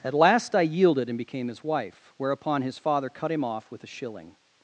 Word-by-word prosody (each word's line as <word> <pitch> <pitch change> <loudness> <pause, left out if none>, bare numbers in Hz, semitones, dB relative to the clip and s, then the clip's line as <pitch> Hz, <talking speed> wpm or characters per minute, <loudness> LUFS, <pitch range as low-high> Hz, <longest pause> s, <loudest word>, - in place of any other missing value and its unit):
At 130 +2 -4
last 215 +9 +6
I 200 - +6
yielded 160 -6 +3
and 120 - -4
became 120 +1 -7
his 120 +3 -11
wife, 155 -4 -5
whereupon 140 +1 -2
his 130 -1 -6
father 145 -4 -1
cut 155 +4 -6
him 155 - -1
off 110 -3 -6
with - - -16
a - - -16
shilling. - - -12
140 Hz, 220 wpm, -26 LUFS, 125-155 Hz, -, last